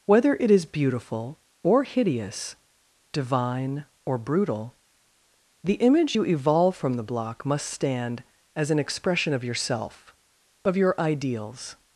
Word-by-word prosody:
Whether 240 +8 +6
it 240 - +1
is 200 -4 +7
beautiful 130 -3 -3 0.2
or 235 +11 +6
hideous, 180 - -2 0.6
divine 130 +1 -2 0.2
or 130 -2 -1
brutal, 120 - -2 0.9
the 195 +4 +2
image 280 +4 +5
you 220 - +2
evolve 170 +3 +3
from 135 -7 -2
the 120 - -4
block 115 +1 -6
must 145 +1 -1
stand 125 -4 -3 0.3
as 155 0 -1
an 155 -2 +3
expression 170 +2 0
of 130 -2 -2
yourself, 120 -2 -4 0.5
of 195 -1 +2
your 185 -1 +4
ideals. 130 -7 -4
145 Hz, 130 wpm, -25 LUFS, 125-185 Hz, 0.9 s, is